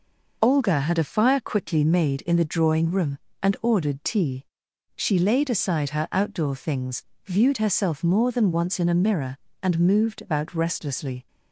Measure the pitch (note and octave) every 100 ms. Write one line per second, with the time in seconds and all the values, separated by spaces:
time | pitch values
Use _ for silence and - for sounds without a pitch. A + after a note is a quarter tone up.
0 | _ _ _ _ A#3 C#4 G#3+ D3 D3 E3
1 | D3+ - A#3 C4+ - G3+ - D#3 D3+ F3
2 | D3+ C3+ - E3+ D#3+ E3 D#3+ D#3+ E3 F#3+
3 | D3 C#3 - _ G3 G3 A#3+ G#3+ D3 C#3
4 | - G#3+ D3+ C3 - _ _ _ _ -
5 | - F#3 F#3 B3+ D4 G#3+ - D#3+ C#3+ D3+
6 | D#3 F#3 G3+ F#3+ D3 C3+ - C3+ B2+ B2+
7 | _ - - F#3 B3+ C4 G#3+ - F#3+ D3+
8 | E3+ F#3+ B3 A#3+ G#3 E3+ F3 - F3 E3+
9 | G#3 F#3 C3 C3+ - - F#3 E3 F3 G#3
10 | A3 - - D3 D3+ E3 E3 - D3 -
11 | C#3 B2+ _ _ _